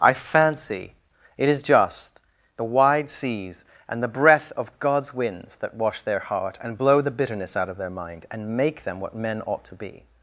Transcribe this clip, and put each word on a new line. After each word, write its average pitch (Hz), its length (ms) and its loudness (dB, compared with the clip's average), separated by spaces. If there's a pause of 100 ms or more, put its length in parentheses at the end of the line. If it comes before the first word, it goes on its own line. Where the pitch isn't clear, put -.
I 127 120 6
fancy 131 800 0 (420)
it 131 100 2
is 143 160 2
just - 560 2 (380)
the 117 60 -4
wide 135 460 2
seas 101 560 -6 (220)
and 117 140 -6
the 123 60 -2
breath 143 480 6
of - 240 -8
God's 139 340 0
winds 113 440 -6
that - 180 -8
wash 110 260 -2
their 101 180 -2
heart 95 420 -4
and 117 160 -8
blow 139 260 4
the 139 100 -2
bitterness 120 440 -6
out 92 140 -2
of 92 80 -10
their 95 120 -6
mind 85 420 -10
and 110 260 -6
make 156 260 -2
them 92 160 -8
what 95 160 -10
men 110 280 -6
ought - 220 -6
to - 100 -18
be. - 280 -14 (200)